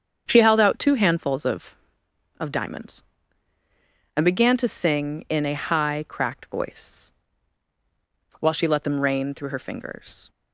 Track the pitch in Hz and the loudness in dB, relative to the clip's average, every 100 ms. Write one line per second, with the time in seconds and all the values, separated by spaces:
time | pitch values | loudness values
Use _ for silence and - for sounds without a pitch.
0 | _ _ - 240 220 220 208 - 285 269 | _ _ 4 6 6 6 4 4 0 4
1 | 190 165 143 139 135 107 - _ _ _ | 2 2 -2 -2 -2 -4 -8 _ _ _
2 | _ _ _ _ 151 135 104 - - - | _ _ _ _ -6 -4 -6 -10 -14 -20
3 | _ _ _ _ _ _ _ _ _ _ | _ _ _ _ _ _ _ _ _ _
4 | _ - 165 185 233 254 233 - 170 147 | _ 0 0 2 2 2 0 -2 0 0
5 | 147 151 - 156 147 147 - 165 151 151 | -2 -6 -4 -2 -2 -4 -2 0 0 -4
6 | 156 - 123 - - 95 - - - - | -8 -4 -4 -4 -10 -6 -6 -10 -20 -20
7 | - _ _ _ _ _ _ _ _ _ | -20 _ _ _ _ _ _ _ _ _
8 | _ _ _ _ 160 156 165 147 151 143 | _ _ _ _ -2 0 0 0 0 0
9 | 139 135 139 139 143 135 - - - - | 0 0 -4 -6 -8 -8 -8 -10 -10 -14
10 | - - - _ _ | -14 -14 -16 _ _